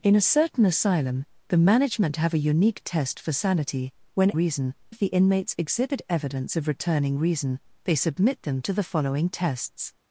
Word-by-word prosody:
In 205 0 +6
a 210 - +5
certain 300 - +4
asylum, 155 -8 +1 0.2
the 175 - +3
management 205 - +3
have 165 +1 0
a 155 -2 +1
unique 170 +9 +2
test 150 -7 -2
for 160 - -4
sanity. 140 -5 -1 0.2
When 190 +1 +4
reason 145 -6 -1
of 225 - -20
the 200 - +1
inmates 190 +1 +2
exhibit 250 - -1
evidence 140 -3 -3
of 155 -2 -2
returning 145 -2 0
reason, 145 -5 -1 0.2
they 170 - +2
submit 185 - +1
them 135 -3 -3
to 195 - -2
the 205 +1 0
following 155 -1 -1
tests. 170 -9 -4
165 Hz, 170 wpm, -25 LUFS, 145-195 Hz, 0.2 s, In